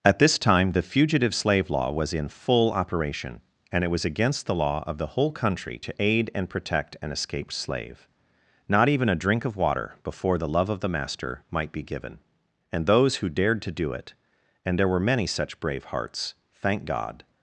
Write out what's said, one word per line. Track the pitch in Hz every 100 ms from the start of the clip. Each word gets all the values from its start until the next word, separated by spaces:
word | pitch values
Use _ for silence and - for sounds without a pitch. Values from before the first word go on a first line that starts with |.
At | 101 98
this | 151 -
time | 117 92 92
the | 90
Fugitive | - 135 156 160 120
Slave | - 107 98 -
Law | 101 64
was | 76 78
in | 80 73
full | - - 120 113
operation, | 101 90 87 76 69 67 60 _ _ _
and | 90
it | 87
was | 85
against | 90 76 117 147 -
the |
law | 90 73 73 -
of | 76
the | 80
whole | - 151
country | 151 113 87 - 58
to | - -
aid | 104 110 113
and | 104 92
protect | 98 - 80 - -
an | 76
escaped | 69 - 73 69
slave; | - - 65 57 - _ _ _ _ _ _ -
not | 101 123
even | 143 120
a | 85
drink | 92 113
of | 123 101
water, | 82 65 55 -
before | - - 95 87
the | 78
love | 80 95
of | 98
the | 98
Master, | 82 69 - 64 62 _
might | 82 78
be | 78
given, | 71 71 65 - _ _ _ _ _
and | 87 80
those | 113 135 -
who | 95
dared | 76 101 113
to | 98
do | 85 76
it | 62 - _ _ _ _ _
(and | 92 90
there | 98
were | 92
many | 101 127 85
such | - 73 -
brave | 80 67
hearts, | - 65 55 - - - _
thank | _ 101 104
God!) | - 62 55 - - _